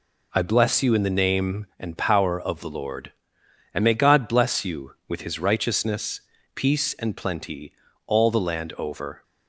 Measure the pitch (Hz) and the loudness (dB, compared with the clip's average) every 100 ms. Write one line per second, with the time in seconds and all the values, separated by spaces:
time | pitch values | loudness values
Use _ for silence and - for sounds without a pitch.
0 | _ _ _ 95 90 113 127 - 131 110 | _ _ _ -2 2 4 4 2 2 2
1 | 98 95 95 95 95 101 101 _ 90 82 | 2 2 2 2 0 -2 -8 _ -10 -4
2 | - 104 92 87 90 85 85 76 69 67 | 2 2 2 0 -4 -6 -6 -8 -8 -8
3 | - _ _ _ _ _ _ - 110 113 | -12 _ _ _ _ _ _ 0 2 4
4 | 143 147 117 120 117 - 95 76 67 _ | 6 4 4 2 2 -2 -4 -6 -8 _
5 | _ 85 - 80 92 107 - - 110 104 | _ -6 -6 -2 0 0 -2 -2 -2 -4
6 | - - _ _ _ - 135 143 - - | -6 -10 _ _ _ -4 0 0 -4 -4
7 | 113 95 98 82 - 73 73 _ _ _ | -6 -4 -4 -4 -6 -10 -12 _ _ _
8 | - 107 113 110 90 82 80 - 78 71 | 0 4 4 2 0 -4 -6 -6 -6 -6
9 | 71 73 _ _ | -10 -10 _ _